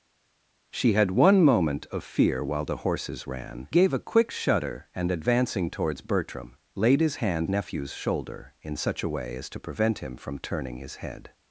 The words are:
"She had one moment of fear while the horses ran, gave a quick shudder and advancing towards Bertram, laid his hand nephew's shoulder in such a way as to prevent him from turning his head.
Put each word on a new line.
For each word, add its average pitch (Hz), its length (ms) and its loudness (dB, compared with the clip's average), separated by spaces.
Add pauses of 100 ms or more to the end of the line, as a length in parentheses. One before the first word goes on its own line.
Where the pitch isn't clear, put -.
(720)
"She 113 220 2
had 101 180 4
one 175 320 6
moment 85 440 4
of 90 160 -4
fear 71 400 2
while 73 220 -2
the 71 120 -4
horses 78 480 -4
ran, 62 440 -8
gave 175 240 4
a 127 60 0
quick 226 320 2
shudder 71 640 -2
and 90 160 0
advancing 95 600 0
towards 78 300 -2
Bertram, 80 560 -4 (180)
laid 120 260 4
his 160 160 0
hand 85 340 0
nephew's 92 440 -4
shoulder 65 720 -4
in 76 140 -4
such - 280 -4
a 87 60 -2
way 62 260 -4
as - 140 -10
to - 100 -10
prevent 107 400 0
him 65 160 -6
from 71 240 -8
turning 65 380 -4
his 67 180 -10
head. 55 360 -10 (180)